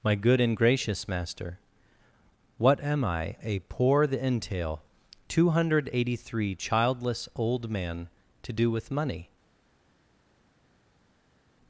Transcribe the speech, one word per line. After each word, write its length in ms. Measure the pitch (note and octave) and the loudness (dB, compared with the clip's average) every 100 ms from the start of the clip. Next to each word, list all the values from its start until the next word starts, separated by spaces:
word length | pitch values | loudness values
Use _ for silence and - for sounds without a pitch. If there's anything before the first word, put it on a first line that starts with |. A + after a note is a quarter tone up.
my 120 | G#2+ | 0
good 260 | G#2 A2 B2+ | 2 4 4
and 160 | A#2+ A2 | 2 4
gracious 500 | A#2 C3 - G2 - | 4 2 -2 -6 -4
master, 520 | F2+ F2 - F2+ F2 _ _ _ _ _ _ _ _ _ - | -4 -6 -8 -10 -12 _ _ _ _ _ _ _ _ _ 2
what 260 | A#2+ C#3+ | 4 4
am 200 | C#3+ D3 | 0 0
I, 300 | A2 E2+ E2 - | 0 0 -4 -6
a 160 | C3+ G2+ - | -4 -6 -6
poor 400 | - B2+ C#3+ D3 | 0 2 4 2
THE 160 | B2+ | 0
ENTAIL, 580 | C3 B2 - F#2 E2 D#2 _ _ _ - _ | 0 -2 -2 -4 -4 -6 _ _ _ -20 _
two 220 | - F3 | 2 2
hundred 420 | D#3+ E3 D#3 C#3 | 2 2 0 0
eighty 340 | B2 A#2+ A#2+ - | -2 -2 -4 -4
three 300 | A#2 G#2 F#2 | -2 -2 -4
childless 720 | - A2 A#2+ B2+ B2 A2+ - - | -2 2 2 0 -4 -4 -8 -4
old 340 | A2+ B2 A2+ | -2 -2 -4
man, 380 | G#2+ F2 E2+ E2+ _ _ _ | -4 -4 -6 -10 _ _ _
to 100 | - | -8
do 200 | A2 A#2 | 0 0
with 180 | A2+ - | 0 -4
money 400 | C#3 D3+ E2+ - _ _ _ _ _ _ _ _ _ _ _ _ _ _ _ _ _ _ _ _ _ _ _ | -4 -4 -6 -12 _ _ _ _ _ _ _ _ _ _ _ _ _ _ _ _ _ _ _ _ _ _ _